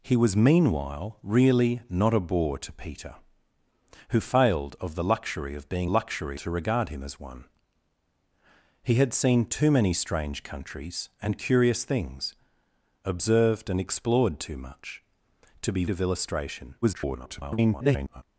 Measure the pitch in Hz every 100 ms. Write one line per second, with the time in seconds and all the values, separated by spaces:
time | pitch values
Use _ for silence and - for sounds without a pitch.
0 | - 123 117 95 120 165 151 73 69 71
1 | 101 - 98 113 131 123 120 120 - 90
2 | 107 113 87 90 78 69 - - - -
3 | 69 - _ _ _ _ _ _ _ -
4 | - 117 - 127 123 82 71 - 90 82
5 | 87 110 - - 69 73 - 90 87 98
6 | - - 76 71 - 85 82 117 98 76
7 | 69 - 71 64 - _ _ _ _ _
8 | _ _ _ _ _ _ _ _ - 117
9 | 135 - 131 120 117 - 151 143 101 85
10 | - 82 73 71 - 69 - - 78 -
11 | - _ 107 101 - 127 120 113 - 135
12 | 71 65 - - _ _ _ _ _ _
13 | 98 90 110 113 113 107 - 92 92 -
14 | 120 123 113 73 - 69 65 - - -
15 | _ _ _ _ _ _ - 92 90 90
16 | 92 90 - 80 71 - 67 - 113 92
17 | 69 64 64 - 71 110 113 104 131 117
18 | 67 - -